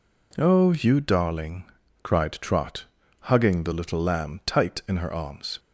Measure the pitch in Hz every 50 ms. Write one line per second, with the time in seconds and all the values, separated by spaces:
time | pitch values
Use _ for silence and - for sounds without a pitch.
0 | _ _ _ _ _ _ - - 143 175 185 185 185 180 170 151 - 113 135 143
1 | 147 - 98 90 87 82 82 80 78 78 85 92 90 _ _ _ _ _ _ _
2 | _ - - 85 78 78 - - - - 104 82 67 - _ - - _ _ _
3 | _ _ _ _ - - 127 120 117 104 90 85 80 85 82 82 82 - - 82
4 | 85 90 87 82 78 73 76 95 _ - - 151 90 90 - - - - 95 90
5 | 85 - - 85 80 71 73 - - - - - _ _